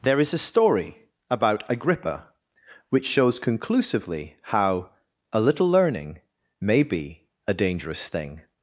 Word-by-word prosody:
There 135 +2 +4
is 150 +1 +2
a 170 - +1
story 225 +5 +2 0.3
about - - +1
Agrippa, - - -1 0.7
which 135 0 +2
shows 130 -2 +4
conclusively 115 - -2
how 95 -2 0 0.4
"a 110 - +1
little 150 +9 +3
learning" 160 - +1 0.4
may 105 +8 +4
be 80 - -5 0.2
"a - - +4
dangerous 90 -4 -2
thing." 75 +1 -8
115 Hz, 125 wpm, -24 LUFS, -, 0.7 s, There